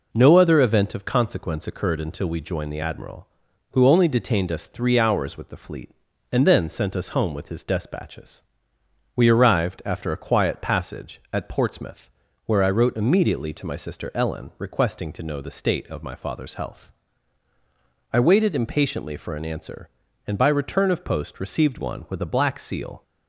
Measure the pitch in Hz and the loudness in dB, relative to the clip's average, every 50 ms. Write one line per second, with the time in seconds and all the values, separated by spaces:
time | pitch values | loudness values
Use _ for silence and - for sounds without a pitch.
0 | _ _ _ 110 123 143 170 180 185 170 165 151 131 110 110 104 98 101 - 98 | _ _ _ 6 8 8 8 8 8 6 6 4 4 4 4 2 2 2 -2 -10
1 | - - - 127 117 107 - 95 - 87 80 76 - 87 - - - 92 82 73 | -8 0 0 0 0 0 -4 -6 -4 -4 -4 -4 -6 -10 -6 -4 -2 -2 -2 -2
2 | 78 76 - - 101 85 82 82 73 - 90 78 76 73 76 76 78 82 80 - | -4 -6 -4 -4 -4 -2 -2 -4 -4 -4 -6 -4 -4 -4 -6 -4 -4 -6 -6 -8
3 | 50 50 50 - - _ _ _ _ _ _ _ _ _ - 131 127 131 156 185 | -10 -12 -12 -14 -16 _ _ _ _ _ _ _ _ _ 2 4 6 6 6 6
4 | 180 160 131 120 - - 120 101 92 82 85 82 - - - - 120 123 123 120 | 4 2 2 -2 0 0 0 0 2 0 -2 -6 -6 -12 -8 -4 0 2 2 4
5 | 113 113 104 82 69 69 - - 71 _ - - - - 80 67 62 _ _ _ | 4 2 2 0 -2 -4 -8 -12 -14 _ -16 -18 -12 -12 -10 -10 -12 _ _ _
6 | _ _ _ _ _ _ - 123 139 185 170 110 82 80 - - 110 92 - 95 | _ _ _ _ _ _ 0 2 4 4 4 4 2 -2 -2 -2 -4 -2 -2 -4
7 | - - - 139 110 85 73 71 - - 85 85 - - 92 87 - - - - | -6 -2 -2 -2 -2 -2 -4 -6 -8 -8 -10 -10 -4 -2 -2 -2 -2 -8 -12 -12
8 | - - - - - - - - _ _ _ _ _ _ _ _ _ _ _ _ | -12 -14 -18 -18 -18 -18 -20 -20 _ _ _ _ _ _ _ _ _ _ _ _
9 | _ _ _ - 120 117 117 117 127 117 98 82 85 90 - - - 104 92 - | _ _ _ 4 6 6 8 8 6 6 6 4 2 -2 -4 -6 -4 -4 -4 -2
10 | - 90 78 - - - 131 107 98 85 76 - - - 113 95 90 - - 50 | -2 -4 -4 -4 -2 0 2 2 2 2 -2 -4 -4 -2 -2 -2 -2 -4 -10 -12
11 | 52 - - - _ _ - 101 - - - - 127 110 - - - - - - | -14 -16 -18 -20 _ _ -6 -6 -6 -4 -2 -2 -2 -2 -2 -8 -12 -14 -14 -18
12 | - _ _ _ _ _ _ _ _ - 110 101 95 95 95 110 120 127 - 113 | -20 _ _ _ _ _ _ _ _ 0 2 2 2 2 4 2 2 2 2 0
13 | 104 120 165 196 165 113 87 64 73 78 78 - - 82 71 - - 85 80 - | 0 2 4 4 4 2 0 0 -4 -6 -8 -6 -8 -8 -8 -6 -8 -10 -8 -8
14 | - 67 - 113 123 107 65 50 58 82 _ _ 101 - - - 131 110 - - | -8 -6 -4 -2 -2 -2 -4 -6 -10 -16 _ _ -10 -8 -2 -2 -2 -2 -2 -6
15 | 90 78 78 - 82 80 76 71 69 78 - - _ 120 92 69 - - 78 73 | -8 -8 -6 -8 -8 -6 -6 -6 -6 -8 -12 -4 _ -2 -2 -2 -4 -8 -12 -10
16 | 73 67 62 - - 78 62 - 65 - - - 80 - - - - - _ _ | -10 -10 -12 -8 -8 -8 -8 -8 -10 -12 -8 -8 -10 -10 -10 -18 -20 -20 _ _
17 | _ _ _ _ _ _ _ _ _ _ _ _ _ _ _ _ _ _ _ _ | _ _ _ _ _ _ _ _ _ _ _ _ _ _ _ _ _ _ _ _
18 | _ _ - 120 123 156 190 214 214 208 165 131 117 - - 147 143 - - - | _ _ 0 2 6 6 6 4 4 2 0 -2 -2 0 0 0 0 0 -2 -6
19 | - 76 73 71 - - 78 76 80 80 80 78 - - - - - _ _ _ | -6 -6 -8 -8 -6 -6 -6 -4 -4 -4 -6 -6 -8 -10 -12 -12 -14 _ _ _
20 | _ _ _ _ _ - 101 92 127 147 147 143 139 - - 190 196 190 180 - | _ _ _ _ _ -6 0 2 2 2 2 0 -2 0 0 0 2 2 0 -2
21 | - - - 76 73 - - - 95 - - - 156 143 123 - 73 62 52 53 | -2 -2 -2 -2 -2 -6 -8 -8 -8 -4 0 0 0 0 0 -2 -6 -4 -4 -6
22 | 67 - 95 85 90 78 - 127 143 139 - - - - 101 76 57 50 52 - | -8 -8 -6 -6 -4 -2 0 0 0 0 -2 -6 -8 -6 -6 -6 -6 -8 -12 -14
23 | _ _ _ _ _ | _ _ _ _ _